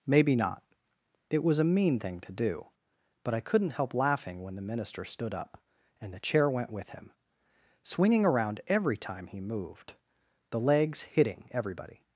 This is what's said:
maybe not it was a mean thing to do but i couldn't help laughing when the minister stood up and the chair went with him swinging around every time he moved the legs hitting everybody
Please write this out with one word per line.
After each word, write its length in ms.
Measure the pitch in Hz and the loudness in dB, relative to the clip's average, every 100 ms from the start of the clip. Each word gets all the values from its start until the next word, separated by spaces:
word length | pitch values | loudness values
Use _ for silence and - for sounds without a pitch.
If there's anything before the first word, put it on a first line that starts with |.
maybe 300 | - 143 151 | 6 6 6
not 280 | 127 95 - _ _ _ _ _ _ _ | 4 2 -4 _ _ _ _ _ _ _
it 140 | 151 | 0
was 160 | 165 151 | 2 4
a 40 | |
mean 360 | 160 185 190 120 | 4 4 2 2
thing 200 | 95 90 | -2 -8
to 100 | - | -10
do 360 | 95 113 82 - _ _ _ _ _ | -2 -2 -2 -10 _ _ _ _ _
but 100 | - | -4
i 60 | 113 | -4
couldn't 320 | - 214 190 | 0 0 0
help 220 | - 131 | -2 -2
laughing 480 | 123 139 143 - 90 | 0 0 0 -4 -10
when 140 | 92 | -10
the 60 | 95 | -8
minister 440 | 98 117 101 - | -6 -6 -6 -8
stood 280 | 92 - 113 | -10 -8 -6
up 280 | 95 - - _ _ _ _ | -6 -10 -16 _ _ _ _
and 140 | 104 | -14
the 60 | 98 | -10
chair 300 | - 156 143 | 0 2 2
went 220 | 127 120 | 0 -4
with 180 | 107 - | -8 -10
him 220 | - - _ _ _ _ _ _ _ | -16 -18 _ _ _ _ _ _ _
swinging 420 | - - 196 226 | -8 2 4 6
around 360 | 196 127 107 107 - | 4 4 0 -4 0
every 300 | 202 175 104 | 0 2 -2
time 300 | - 92 92 | -4 -10 -10
he 120 | 98 | -10
moved 540 | 98 110 85 - - - _ _ _ _ _ | -6 -6 -8 -12 -20 -20 _ _ _ _ _
the 100 | 117 | 0
legs 440 | 127 147 156 151 | 4 4 2 -2
hitting 440 | - - 120 - - | -2 2 2 0 -8
everybody 520 | 123 107 87 - - _ | -6 -6 -8 -12 -18 _